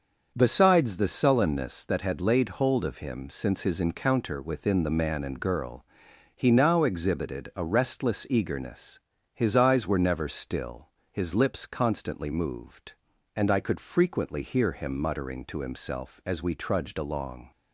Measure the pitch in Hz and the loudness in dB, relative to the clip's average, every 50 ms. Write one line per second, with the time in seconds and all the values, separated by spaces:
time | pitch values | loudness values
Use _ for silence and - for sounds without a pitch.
0 | _ _ _ _ _ _ _ - 127 117 - - 196 190 185 170 143 113 95 85 | _ _ _ _ _ _ _ 4 4 4 6 6 6 8 8 6 4 2 0 0
1 | 104 92 - - - 143 135 123 104 80 71 67 65 62 - - - - 95 90 | 0 0 0 2 2 4 4 4 4 2 2 0 -4 -6 -8 -14 -4 -2 -2 -2
2 | - 95 87 71 87 104 120 131 127 - - - 135 135 135 123 85 71 62 - | 0 -4 -4 0 0 2 2 2 2 0 0 0 0 2 2 0 0 -2 -4 -6
3 | 80 71 62 65 67 71 - - - 104 95 - - 98 85 87 87 85 - - | -10 -8 -8 -8 -10 -10 -10 -2 0 0 0 2 0 -2 0 2 0 -2 -2 0
4 | - 135 135 127 - - 82 69 67 78 78 - - 104 98 92 80 76 80 80 | 0 2 2 2 0 -4 -8 -6 -4 -6 -6 -2 0 2 2 2 2 2 2 2
5 | 80 78 78 73 71 67 67 - - 95 90 78 65 64 60 64 _ _ _ _ | 0 0 -2 -4 -4 -6 -6 -4 -2 -2 -2 -2 -4 -6 -10 -14 _ _ _ _
6 | - - - - _ _ _ _ - 123 117 123 139 160 175 170 156 123 95 85 | -20 -20 -20 -20 _ _ _ _ 4 6 6 6 6 6 4 4 2 2 0 0
7 | 80 98 82 67 71 - 67 67 71 - _ - 87 80 95 117 131 - - - | 0 0 0 0 -2 -6 -6 -10 -10 -10 _ -6 -2 2 2 2 2 0 -4 -2
8 | - 123 104 - - - 131 117 92 - 71 67 65 62 55 - - - - - | -2 -2 -2 -2 -4 0 0 0 0 0 -4 -6 -6 -8 -12 -14 -18 -18 -18 -20
9 | _ _ _ _ _ _ _ - 123 107 98 123 123 131 131 131 104 - 101 90 | _ _ _ _ _ _ _ 0 0 2 4 4 6 6 4 2 2 2 2 4
10 | 90 90 87 76 78 69 - - - _ - 76 64 60 58 62 73 _ _ _ | 4 2 2 0 -2 -4 -4 -8 -6 _ -4 -4 -4 -6 -10 -14 -20 _ _ _
11 | _ _ _ 104 92 82 80 107 131 131 - - - - - - 127 117 101 - | _ _ _ -6 -4 -2 2 2 2 0 0 -8 -12 -12 -2 0 0 0 0 -2
12 | - - - - 76 73 71 85 85 71 64 60 58 67 - - _ - - _ | -4 -8 -8 -6 -6 -4 -2 -2 -2 -2 -4 -8 -12 -16 -20 -20 _ -20 -20 _
13 | _ _ _ _ _ _ _ 110 101 101 101 98 - - 98 - - - - 175 | _ _ _ _ _ _ _ 0 2 2 2 0 0 -2 -4 -4 -4 -2 2 2
14 | 180 175 - - 85 - 78 73 67 - - 127 117 92 - - 76 69 67 69 | 2 2 2 -4 -4 -4 -4 -6 -6 -2 0 0 0 0 -2 -4 -6 -6 -4 -2
15 | 76 78 73 73 67 65 65 64 64 - - 76 67 64 64 - - - 67 64 | -2 -2 -2 -4 -6 -8 -8 -10 -10 -8 -6 -6 -6 -6 -8 -10 -8 -6 -6 -8
16 | 65 - - - _ - 92 78 80 87 80 - - - 104 90 73 71 - 82 | -8 -12 -16 -12 _ -6 -6 -4 -2 -4 -4 -4 -4 -2 -2 -2 -2 -4 -6 -6
17 | 76 71 76 71 67 65 62 64 62 67 _ _ _ _ | -6 -4 -4 -6 -6 -8 -10 -14 -18 -20 _ _ _ _